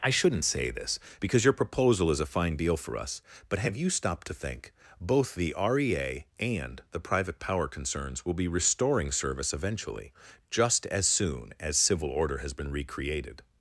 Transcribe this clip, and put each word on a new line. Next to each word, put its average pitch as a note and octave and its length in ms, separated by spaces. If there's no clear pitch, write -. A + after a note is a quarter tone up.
"I C3 60
shouldn't C3 360
say B1+ 260
this, - 280
because G#2+ 240
your C3 100
proposal A2+ 580
is D2 80
a D2+ 60
fine E2+ 300
deal E2 200
for B1 200
us, - 260
but G2 100
have G2 160
you F3 140
stopped - 380
to D2 60
think? C2 380
Both B2+ 340
the E2 200
R A2 260
E B2+ 160
A C2+ 300
and D#2+ 440
the E2 80
private F#2+ 400
power F2+ 280
concerns C#2 580
will E2+ 100
be F2+ 140
restoring F2+ 600
service C2+ 420
eventually, C#2+ 600
just A#2 360
as F#2+ 200
soon B1 520
as D2+ 200
civil D#2+ 300
order C#2 300
has C#2 140
been C#2+ 180
recreated." C#2+ 680